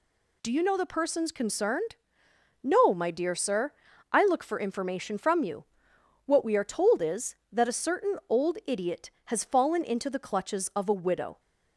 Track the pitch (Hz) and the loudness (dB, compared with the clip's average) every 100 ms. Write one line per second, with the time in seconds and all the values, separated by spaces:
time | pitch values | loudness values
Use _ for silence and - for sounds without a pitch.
0 | _ _ _ _ 226 269 370 392 359 320 | _ _ _ _ -4 0 2 0 -2 -2
1 | 320 339 320 - 226 - 208 277 453 - | -4 -2 -6 -4 -4 -2 -2 -2 -4 -8
2 | _ _ _ _ _ _ 254 403 480 180 | _ _ _ _ _ _ 2 6 6 4
3 | 175 170 175 175 - 202 285 _ _ - | -4 -2 -4 -2 -2 -2 -2 _ _ -20
4 | _ 294 403 339 - 208 196 196 185 185 | _ 4 4 2 -4 -6 -4 -4 -4 -6
5 | - 208 311 339 214 127 - _ _ _ | -6 -2 2 2 0 -6 -14 _ _ _
6 | _ _ - 277 226 208 202 - 392 453 | _ _ 2 2 4 0 0 2 4 4
7 | 160 190 - - _ 202 240 233 320 359 | 0 -2 -6 -12 _ 0 0 0 -2 -2
8 | 403 381 _ 247 311 320 - 226 175 - | -4 -6 _ 2 2 -2 -4 -4 -4 -6
9 | - _ - 220 - 262 277 339 - 240 | -12 _ -6 -6 0 2 2 0 -2 -4
10 | 285 262 - 190 - 202 185 202 202 202 | -4 -8 -4 -4 -4 -6 -4 -4 -2 0
11 | 175 165 95 - _ _ _ | 0 -2 -4 -12 _ _ _